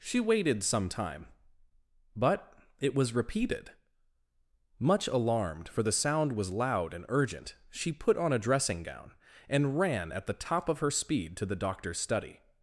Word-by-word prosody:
She 245 - +1
waited 205 - +3
some 100 -2 +2
time, 95 - -6 0.9
but - - +1 0.2
it 140 0 0
was 130 -4 +2
repeated. 215 - -2 1.1
Much 200 +1 +3
alarmed, 110 -10 0
for 115 - -1
the 110 - +1
sound 150 +2 +3
was 100 -4 -3
loud 120 -7 0
and 85 0 -11
urgent, 135 0 -1
she 170 - -3
put 215 +8 +3
on 170 - +1
a 125 - +3
dressing 130 -5 +2
gown, - - -13 0.3
and 140 +1 +2
ran 135 - +1
at - - -6
the - - -2
top 170 0 -2
of 160 -2 +1
her 145 -2 +2
speed 115 - -1
to 105 - -4
the 100 0 -3
doctor's 95 -2 -4
study. - - -2
125 Hz, 165 wpm, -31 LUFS, 100-155 Hz, 1.1 s, waited